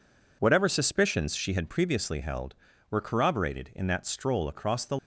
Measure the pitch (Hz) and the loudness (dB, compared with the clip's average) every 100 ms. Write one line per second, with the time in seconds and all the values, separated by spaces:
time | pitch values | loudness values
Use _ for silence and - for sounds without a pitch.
0 | _ _ _ _ 107 165 190 - 139 - | _ _ _ _ 4 6 4 2 0 2
1 | 196 - 73 - - 95 82 - 175 120 | 2 2 -2 -4 -2 -2 -2 -2 0 0
2 | - 76 69 64 65 - _ _ _ 104 | -2 -4 -4 -6 -6 -14 _ _ _ -4
3 | - 113 156 131 78 65 64 - 92 90 | 0 2 2 2 -2 -2 -10 -4 -2 -2
4 | - - 131 120 73 - 107 120 - 139 | -2 -4 -2 0 -2 -4 -2 -2 -2 -6